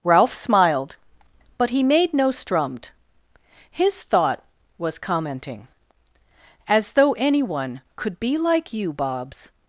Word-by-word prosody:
Ralph 175 Hz, +7 st, +6 dB
smiled, 175 Hz, -, +2 dB, 0.6 s
but 245 Hz, -1 st, +1 dB
he 265 Hz, +1 st, +1 dB
made 320 Hz, +5 st, +4 dB
no 265 Hz, -1 st, +3 dB
strummed. 155 Hz, -, -4 dB, 0.8 s
His 380 Hz, +2 st, 0 dB
thought -, -, +1 dB, 0.4 s
was 165 Hz, -2 st, -5 dB
commenting: 135 Hz, -, -6 dB, 1.0 s
"As 210 Hz, 0 st, +2 dB
though 275 Hz, 0 st, +6 dB
anyone 165 Hz, -, -1 dB, 0.2 s
could 200 Hz, -5 st, -6 dB
be 255 Hz, +7 st, -1 dB
like 330 Hz, -1 st, 0 dB
you, 200 Hz, -8 st, -4 dB
Bobs." 130 Hz, -2 st, -7 dB
205 Hz, 120 wpm, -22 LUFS, -, 1.0 s, Ralph